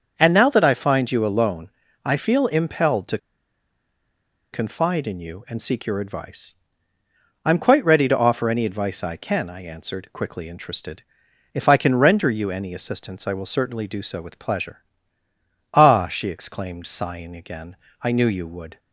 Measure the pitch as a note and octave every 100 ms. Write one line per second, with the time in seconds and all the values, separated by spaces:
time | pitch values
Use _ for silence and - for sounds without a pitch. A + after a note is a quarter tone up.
0 | _ _ E3 F3+ C4 A#3 D#3+ B2+ C#3+ C3+
1 | A#2+ B2 G#2+ G2+ A2 E2+ E2 _ _ _
2 | - C#3+ - B3+ C4+ D#3 E3 - D#3+ A2+
3 | - G#2 _ _ _ _ _ _ _ _
4 | _ _ _ _ _ - A2 - E3 F3
5 | B2+ F#2 E2 F2+ - A#2 - A#2+ - G2+
6 | G2 E2 - - - _ _ _ _ _
7 | _ _ _ _ D3 E3 - C#4+ F3 D#3
8 | C3+ C3 A#2+ - A2+ A#2 A2 G2+ G2+ -
9 | F2 E2+ - G3+ F2+ F#2 F2 D#2+ - F#2+
10 | - - G2+ - E2 E2+ - - - D#2
11 | _ _ _ _ _ C#3 - C#3 C#3+ B2+
12 | D3 G3+ D3 G#2+ G2+ F#2 G2 F2 - G2+
13 | - F#2 - G2 F#2+ - B2+ A#2 G#2 G#2
14 | - F2+ F2 - - F#2+ - - _ _
15 | _ _ _ _ _ _ _ D3 D3+ A2
16 | F2+ - G#2 E2 - - F#2 F2 F2+ -
17 | F2 F2 E2+ F2 - D#2+ E2 F#2+ _ _
18 | A#2+ A#2+ A#2+ F#2+ E2 E2+ E2 - _